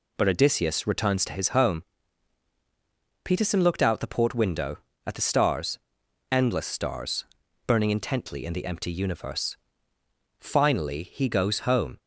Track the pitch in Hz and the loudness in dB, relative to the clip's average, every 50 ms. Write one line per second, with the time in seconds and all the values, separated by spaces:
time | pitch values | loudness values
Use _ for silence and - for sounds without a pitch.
0 | _ _ _ - 104 98 92 - 131 143 - - 87 78 - - - 107 98 - | _ _ _ 0 2 2 4 4 4 4 4 2 0 0 -2 -2 -2 -2 -2 0
1 | - 101 98 92 - - - 95 95 - - 127 131 107 87 80 - _ _ _ | 0 0 0 0 -2 -4 -4 -4 -4 0 2 2 2 2 0 -2 -6 _ _ _
2 | _ _ _ _ _ _ _ _ _ _ _ _ _ _ _ _ _ _ _ _ | _ _ _ _ _ _ _ _ _ _ _ _ _ _ _ _ _ _ _ _
3 | _ _ _ _ _ - 180 - 220 - - 190 175 175 170 - 151 117 113 - | _ _ _ _ _ -2 0 0 0 0 2 4 4 4 4 4 2 2 2 0
4 | - - - - 117 117 - 117 110 95 82 78 73 69 76 - _ _ _ _ | -4 -4 0 2 2 2 2 2 0 0 0 -2 -4 -4 -6 -8 _ _ _ _
5 | _ - - - - - - 135 110 87 71 69 85 - - _ _ _ _ _ | _ -10 -6 -4 -4 0 2 2 2 2 2 -2 -4 -8 -10 _ _ _ _ _
6 | _ _ _ _ _ _ 131 131 131 120 95 80 - - - - - 67 67 64 | _ _ _ _ _ _ 0 2 2 2 0 -2 -4 -4 -6 -4 -4 -4 -4 -6
7 | 62 - - - - _ _ _ _ _ _ _ _ - 117 110 107 107 107 107 | -8 -6 -8 -8 -10 _ _ _ _ _ _ _ _ 0 2 2 4 2 0 0
8 | - - 135 127 - - - 69 64 82 82 - - 90 87 82 - 90 85 85 | -2 -2 -4 -4 -4 -6 -10 -8 -6 -4 -4 -4 -4 -4 -6 -6 -6 -6 -4 -2
9 | 98 95 87 - - 69 - - - - - _ _ _ _ _ _ _ _ _ | -2 -2 -2 -4 -6 -8 -6 -6 -6 -6 -8 _ _ _ _ _ _ _ _ _
10 | _ _ _ _ _ _ _ _ - - - - 143 147 135 95 76 71 71 76 | _ _ _ _ _ _ _ _ -18 0 2 4 4 4 2 2 0 -2 -4 -6
11 | 85 - - - 135 120 - 101 92 101 104 - - 123 127 120 82 65 62 - | -8 -10 -4 -4 -2 0 2 2 2 2 -2 -2 0 0 2 2 0 -2 -6 -14
12 | _ | _